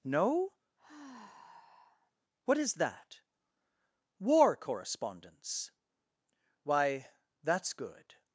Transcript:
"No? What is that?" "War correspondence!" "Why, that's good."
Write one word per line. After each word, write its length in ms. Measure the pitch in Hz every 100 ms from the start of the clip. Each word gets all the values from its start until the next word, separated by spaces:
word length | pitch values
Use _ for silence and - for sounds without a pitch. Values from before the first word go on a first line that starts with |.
"No? 520 | 131 143 202 330 381 _ _ _ - 302 277 247 202 - - - - - _ _ _ _ _ _
What 120 | - 294
is 160 | 277
that?" 460 | 160 143 - - - _ _ _ _ _ _ _ _ _ _
"War 380 | 196 320 269 135
correspondence!" 1120 | - 107 90 - 113 90 87 78 - - - _ _ _ _ _ _ _ _ _
"Why, 480 | 143 143 143 135 127 _ _ _
that's 320 | 143 185 -
good." 420 | - 110 80 - - _